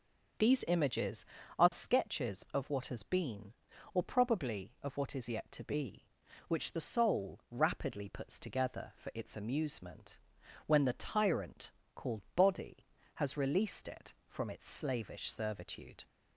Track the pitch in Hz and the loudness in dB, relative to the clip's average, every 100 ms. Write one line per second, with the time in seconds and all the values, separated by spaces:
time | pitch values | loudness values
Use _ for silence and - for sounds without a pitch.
0 | _ _ _ _ 226 262 - 175 143 - | _ _ _ _ 4 6 4 2 2 0
1 | 104 110 - - - - 175 - - 254 | -2 -4 -8 -12 -14 4 6 6 4 2
2 | - - 120 95 - 143 131 139 - 120 | 2 -2 -2 -4 -4 -4 -2 -4 -2 -2
3 | - 185 156 101 101 - _ - - 185 | 0 0 0 -6 -12 -20 _ -20 -4 -4
4 | - - 247 208 127 104 90 _ 143 - | 0 2 2 2 0 -4 -8 _ -6 -4
5 | 139 139 123 113 - - 110 151 127 - | -4 -4 -4 -6 -6 -12 -4 -2 -2 -10
6 | _ _ _ - - 165 - 170 - 233 | _ _ _ -20 -4 -2 0 -2 0 2
7 | 233 120 98 101 _ 120 160 185 147 104 | 2 2 -2 -10 _ 0 2 2 -6 -4
8 | 101 - - - 113 127 127 101 110 - | -8 -8 -8 -6 -4 0 -2 -2 -10 -10
9 | - - 107 110 107 143 151 - 90 85 | -10 -8 -6 -4 -2 -2 0 -2 -2 -12
10 | - - _ _ - - - 151 131 - | -16 -16 _ _ -20 -16 2 4 4 0
11 | - 208 208 110 90 - - _ _ - | -2 2 2 0 -4 -10 -14 _ _ -8
12 | 131 110 - - 196 190 78 - _ _ | -6 -6 -2 4 4 4 -8 -12 _ _
13 | _ - 139 - 135 160 220 - - - | _ -2 -2 0 2 2 2 0 -2 -8
14 | - - _ - 113 95 - - 139 123 | -14 -16 _ -6 -4 -4 0 0 2 -2
15 | 110 101 - - 107 104 - - 98 - | -4 -6 -6 -2 -2 -2 -8 -10 -12 -14
16 | - _ _ | -18 _ _